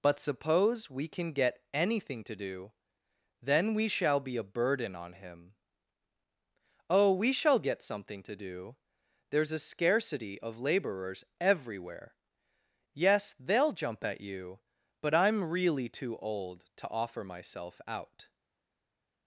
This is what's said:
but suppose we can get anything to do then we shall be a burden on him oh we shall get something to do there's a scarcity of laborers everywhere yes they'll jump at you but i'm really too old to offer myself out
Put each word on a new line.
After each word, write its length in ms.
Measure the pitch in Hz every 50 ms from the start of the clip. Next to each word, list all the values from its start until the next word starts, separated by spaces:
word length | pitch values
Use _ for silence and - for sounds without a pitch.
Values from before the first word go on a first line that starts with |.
but 180 | - 143 143 -
suppose 680 | - 147 139 - - 156 156 180 196 220 240 226 220 -
we 180 | 131 131 151
can 240 | 160 - - 170 165
get 320 | 143 135 131 123 - - _ _ -
anything 500 | 147 170 208 233 214 - - 135 113 104
to 120 | - 110
do 380 | 92 101 95 95 92 92 110 _ _ _ _ _ _ _ _ _ _ _ _ _ _
then 340 | - 131 143 160 190 220 220
we 120 | 214 220
shall 320 | 214 - - 185 151 143 143
be 160 | 131 131 123
a 80 | 117 104
burden 520 | 98 _ 120 120 131 139 131 120 101 92
on 180 | 87 87 87 90
him 420 | 92 98 90 87 85 85 92 104 _ _ _ _ _ _ _ _ _ _ _ _ _ _ _ _ _ _ _ _ _ _ _ _ _ _ -
oh 240 | 170 196 202 202 190
we 180 | 185 214 254
shall 280 | 262 - - 311 277 208
get 240 | 135 135 120 - -
something 400 | - 117 104 101 - 107 98 92
to 120 | - 107
do 420 | 98 101 92 90 90 92 107 131 _ _ _ _ _ _ _ _ _ _ _
there's 220 | - 151 156 143
a 80 | 156 156
scarcity 840 | - - - - 170 170 202 226 220 - 160 123 113 101 98 -
of 160 | - 117 113
laborers 680 | 113 123 143 170 196 156 120 98 95 92 95 95 - - _ _ _
everywhere 760 | 170 190 202 160 131 120 104 95 87 87 85 85 - - _ _ _ _ _ _ _ _ _ _ _ _ _ _ _ _ _
yes 420 | 143 165 190 202 208 - - - -
they'll 320 | 127 143 196 240 285 311
jump 320 | 208 - 156 123 110 - -
at 180 | 107 101 -
you 380 | 101 101 98 95 92 90 92 98 _ _ _ _ _ _ _ _
but 120 | - 151 147
i'm 300 | 165 185 208 220 214 185
really 440 | 156 170 185 180 175 156 135 123
too 300 | 110 - - 135 120 113
old 480 | - - 110 107 101 95 90 90 90 - _ _
to 120 | - - -
offer 340 | - 113 117 117 - 117 101
myself 560 | 95 90 90 90 - - 92 87 87 - - -
out 440 | - 113 101 85 _ _ - - _ _ _ _ _ _ _ _ _ _ _ _ _ _ _ _ _ _ _ _